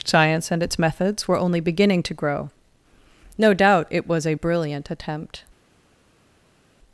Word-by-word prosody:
Science 160 Hz, 0 st, +3 dB
and 170 Hz, -2 st, -1 dB
its 175 Hz, -, -4 dB
methods 185 Hz, +6 st, -1 dB
were 180 Hz, -, +2 dB
only 175 Hz, -1 st, 0 dB
beginning 175 Hz, +1 st, +2 dB
to 180 Hz, -, -6 dB
grow. 145 Hz, -2 st, -4 dB, 0.9 s
No 215 Hz, -1 st, +5 dB
doubt 195 Hz, -4 st, +4 dB
it 170 Hz, -1 st, -3 dB
was 165 Hz, -2 st, -1 dB
a 155 Hz, -1 st, 0 dB
brilliant 155 Hz, -2 st, -4 dB
attempt. 155 Hz, -1 st, -10 dB
170 Hz, 140 wpm, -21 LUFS, 160-180 Hz, 0.9 s, No